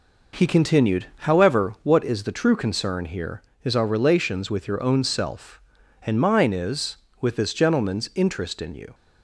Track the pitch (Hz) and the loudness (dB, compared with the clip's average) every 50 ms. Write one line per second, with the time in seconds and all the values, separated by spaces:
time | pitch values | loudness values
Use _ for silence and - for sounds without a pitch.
0 | _ _ _ _ _ _ - - 180 160 - 165 156 - 160 151 123 104 92 92 | _ _ _ _ _ _ 0 0 0 4 4 2 2 4 4 4 4 4 2 0
1 | - - - - - 151 156 175 196 190 131 110 98 92 110 _ _ 143 160 156 | -2 -6 -20 -8 0 2 4 6 6 6 6 4 0 0 -6 _ _ 2 2 2
2 | - - 120 104 104 110 - - - 240 240 - - 110 95 - - 98 92 90 | 2 0 -4 -4 -4 -8 -8 0 2 2 2 2 0 -4 -2 -2 -4 -4 -4 -4
3 | 87 80 90 92 82 85 82 - _ _ _ _ _ 127 107 117 113 104 107 110 | -6 -6 -6 -6 -6 -6 -8 -12 _ _ _ _ _ -2 0 0 0 0 0 2
4 | 120 147 170 - - - 101 95 98 - 110 98 - - 101 - - 127 131 135 | 2 2 2 2 0 -4 -4 -6 -4 -4 -6 -6 -4 -4 -6 -2 0 0 2 2
5 | 127 - - - 98 71 57 - - - - - _ _ _ _ _ _ _ _ | 0 -2 -2 -4 -4 -4 -6 -12 -16 -20 -20 -20 _ _ _ _ _ _ _ _
6 | - 117 110 110 151 196 220 220 170 113 95 87 87 95 131 147 - - - _ | -6 -2 0 0 2 2 2 2 2 2 0 -2 -4 -4 -6 -6 -6 -8 -10 _
7 | _ _ _ _ - 120 - - 110 - - - 156 160 165 143 110 98 92 104 | _ _ _ _ -4 -4 -2 -2 -4 -4 0 0 0 2 2 0 0 -2 -4 -4
8 | - - _ 185 185 190 - - 92 - - - 80 76 78 64 - - - _ | -6 -6 _ -2 -2 -2 -2 -4 -8 -8 -8 -10 -10 -10 -10 -14 -16 -18 -20 _
9 | _ _ _ _ | _ _ _ _